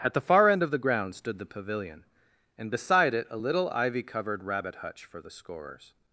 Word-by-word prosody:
At 125 - -1
the 145 - +2
far 190 +10 +7
end 200 -4 +3
of 165 - -2
the 150 - 0
ground 115 -8 -1
stood 115 0 -8
the 100 - -11
pavilion, 100 -5 -9 0.5
and 110 -1 -10
beside 165 +3 +4
it 115 0 -2
a 115 - -10
little 175 +11 -1
ivy 120 +1 -1
covered 105 -4 -7
rabbit 100 -2 -5
hutch - - -13
for - - -16
the - - -19
scorers. - - -15
115 Hz, 215 wpm, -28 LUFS, 100-145 Hz, 0.5 s, far